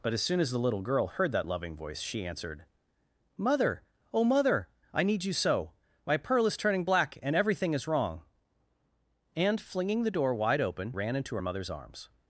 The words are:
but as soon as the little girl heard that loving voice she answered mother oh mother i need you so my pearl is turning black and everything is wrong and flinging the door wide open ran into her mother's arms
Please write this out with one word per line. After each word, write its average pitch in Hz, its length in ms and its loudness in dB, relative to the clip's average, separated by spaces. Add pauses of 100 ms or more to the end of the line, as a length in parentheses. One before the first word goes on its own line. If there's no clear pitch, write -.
but 113 120 0
as 117 100 0
soon 180 160 0
as 143 120 2
the 123 80 -2
little 117 220 2
girl 113 260 0
heard 175 240 0
that 92 160 0
loving 85 280 -4
voice 76 260 -8
she 104 240 -4
answered 80 400 -8 (720)
mother 220 460 0 (280)
oh 226 120 2
mother 240 440 4 (260)
i 165 100 2
need 196 200 0
you 190 100 -2
so 107 400 0 (320)
my 151 120 2
pearl 233 300 2
is - 100 0
turning 196 260 0
black 175 380 2
and 139 140 0
everything 175 400 2
is 131 120 -2
wrong 107 360 0 (1120)
and 202 260 2
flinging 196 400 -2
the 220 100 0
door 139 220 2
wide 113 260 2
open 98 320 -2
ran 110 240 -2
into 131 220 -4
her 104 60 -2
mother's 92 280 -4
arms 67 400 -10 (220)